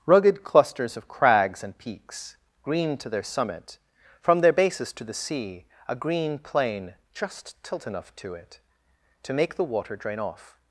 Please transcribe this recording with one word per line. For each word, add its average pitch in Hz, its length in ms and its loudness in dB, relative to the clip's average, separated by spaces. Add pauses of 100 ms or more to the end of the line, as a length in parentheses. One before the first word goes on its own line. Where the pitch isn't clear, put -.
Rugged 196 360 6
clusters - 540 2
of 110 100 -16
crags 104 560 2
and 98 140 -14
peaks, - 580 -16 (280)
green 156 340 -2
to - 120 -12
their 107 120 -4
summit; 98 560 -6 (420)
from 175 200 4
their 170 120 10
bases 170 420 0
to - 100 -12
the 113 100 -10
sea 101 520 -8 (220)
a 123 80 -6
green 156 440 -4
plain 104 560 -4 (180)
just - 500 -12
tilt - 220 -10
enough 98 300 -10
to 95 180 -14
it - 280 -20 (600)
to - 120 -8
make 151 220 -2
the 190 80 -4
water 113 320 -6
drain 104 220 -10
off. 98 400 -12 (120)